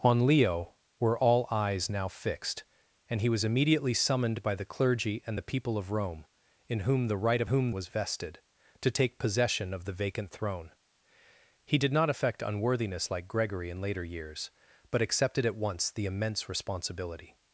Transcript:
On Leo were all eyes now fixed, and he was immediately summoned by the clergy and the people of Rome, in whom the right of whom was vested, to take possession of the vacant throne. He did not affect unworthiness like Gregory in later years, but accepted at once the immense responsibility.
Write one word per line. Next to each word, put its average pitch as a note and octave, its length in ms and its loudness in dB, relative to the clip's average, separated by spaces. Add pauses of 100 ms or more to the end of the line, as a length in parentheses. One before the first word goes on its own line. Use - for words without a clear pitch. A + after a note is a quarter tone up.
On A#2+ 220 6
Leo G#2+ 480 4 (260)
were A#2 160 4
all A#2+ 360 4
eyes G2+ 360 0
now G2+ 200 -4
fixed, - 560 -6 (440)
and A#2 140 -2
he A#2+ 80 2
was A2 140 2
immediately C3+ 500 2
summoned A#2 480 0
by G#2 140 0
the F#2+ 100 -6
clergy A#2+ 600 0
and G#2+ 100 -4
the G2+ 60 -4
people B2 340 -4
of G2 160 -4
Rome, F#2 320 -2 (440)
in A2+ 120 -2
whom B2 280 2
the G#2 100 0
right A#2 240 2
of A2+ 80 -2
whom B2+ 300 2
was F#2 160 -4
vested, F#2 500 -6 (400)
to C3 100 2
take B2+ 300 0
possession G#2 540 0
of F2+ 100 -6
the F#2+ 80 -6
vacant G2 400 -4
throne. F#2 400 -6 (920)
He - 120 0
did C3+ 140 2
not D#3 180 4
affect C3 320 -2
unworthiness G#2 680 -2
like F2+ 160 -4
Gregory G2+ 420 -2
in F2+ 120 -6
later F#2+ 240 -4
years, D#2+ 440 -10 (420)
but A2+ 100 2
accepted B2+ 440 2
at G#2+ 120 0
once G#2 340 -2
the G#2 140 -4
immense G2+ 420 -2
responsibility. F2+ 880 -6 (180)